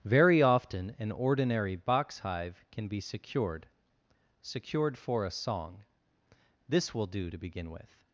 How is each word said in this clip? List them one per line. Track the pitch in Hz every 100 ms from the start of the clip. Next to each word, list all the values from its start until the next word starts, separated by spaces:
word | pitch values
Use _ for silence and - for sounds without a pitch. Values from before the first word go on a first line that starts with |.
Very | 98 127 175 165
often | 131 123 - 95 92 -
an | 107
ordinary | 101 127 135 127 113 101
box | 92 - 127 147 -
hive | 98 87 87 87 _
can | - 107
be | 104
secured | - - - 143 98 80 - _ _ _ _ _ _ _
secured | - 127 - 151 151 123
for | - 120
a | 95
"song." | - - 98 82 95 - _ _ _ _ _ _ _ -
This | 160 -
will | 117
do | 101 98 87
to | 85
begin | 90 87 82
with. | 82 - _ _